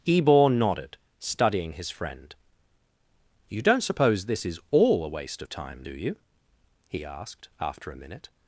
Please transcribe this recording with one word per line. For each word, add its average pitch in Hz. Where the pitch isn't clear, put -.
Ebor 147
nodded, 101
studying 98
his 82
friend. 69
"You 101
don't 226
suppose 107
this 107
is 82
all 151
a 76
waste 73
of 76
time, 65
do 67
you?" 95
he 76
asked, 73
after 76
a 67
minute. 78